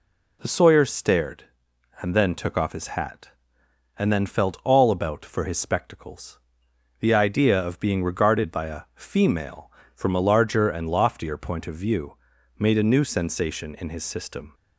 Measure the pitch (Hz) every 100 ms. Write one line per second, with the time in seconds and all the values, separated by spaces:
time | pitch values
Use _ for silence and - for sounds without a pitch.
0 | _ _ _ _ - - 170 156 139 -
1 | - 90 71 - - _ _ _ _ -
2 | 92 98 95 85 - - 80 80 - -
3 | 71 - - _ _ _ _ _ _ -
4 | 104 104 101 - 95 - - 135 123 92
5 | 82 73 - - 82 82 - 90 - -
6 | - - - - _ _ _ _ _ _
7 | 113 107 104 104 139 95 87 87 104 95
8 | 90 90 107 110 95 80 80 76 - _
9 | - 196 196 85 71 71 - _ _ _
10 | 98 92 95 107 113 113 107 82 82 87
11 | 117 - 80 76 - 85 87 80 104 101
12 | 71 - _ _ _ _ 104 110 107 131
13 | 147 98 85 - 82 - 78 73 85 85
14 | - - - 78 78 _ _